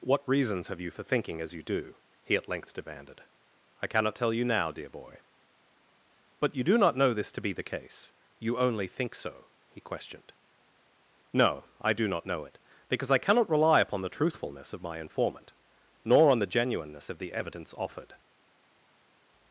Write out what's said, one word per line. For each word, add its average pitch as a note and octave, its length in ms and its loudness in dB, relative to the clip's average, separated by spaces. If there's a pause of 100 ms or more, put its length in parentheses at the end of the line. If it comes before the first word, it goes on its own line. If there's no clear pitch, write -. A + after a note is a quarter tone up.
"What C3+ 260 2
reasons A#2+ 400 2
have F2+ 120 -6
you F2 100 -6
for G2+ 140 -10
thinking G2+ 360 -2
as E2 140 -6
you E2 80 -8
do?" F2 360 -4 (260)
he G#2+ 120 2
at - 140 -2
length F2+ 240 -6
demanded. C#2+ 480 -12 (640)
"I G2+ 40 -4
cannot G#2+ 280 2
tell A2+ 180 0
you A#2 100 0
now, G#2 280 0
dear C#2+ 180 -12
boy." C#2 300 -16 (1200)
"But D3 160 -2
you B2+ 80 -2
do F3 160 4
not D#3+ 180 4
know C3 160 4
this G#2 200 -2
to - 80 -6
be G2+ 120 -2
the F2 160 -8
case? - 420 -10 (280)
You A2+ 180 0
only A#2 300 0
think A#2+ 260 -6
so?" C#2 360 -12 (200)
he - 100 -18
questioned. - 540 -12 (1000)
"No, F#2 340 4 (140)
I A2 140 0
do G#2+ 140 2
not F2 180 -2
know E2 200 -4
it; C#2 120 -20 (320)
because B2+ 220 -2
I C3+ 80 4
cannot A3+ 280 2
rely D#3 320 6
upon G2 220 0
the F2+ 80 -4
truthfulness D2 640 -4
of F2+ 80 -10
my E2 180 -6
informant, E2+ 540 -4 (500)
nor C#3 280 8
on B2 80 4
the G2+ 100 0
genuineness F#2 640 -2
of E2 80 -8
the F2 120 -6
evidence F2+ 440 -8
offered." - 380 -8 (1400)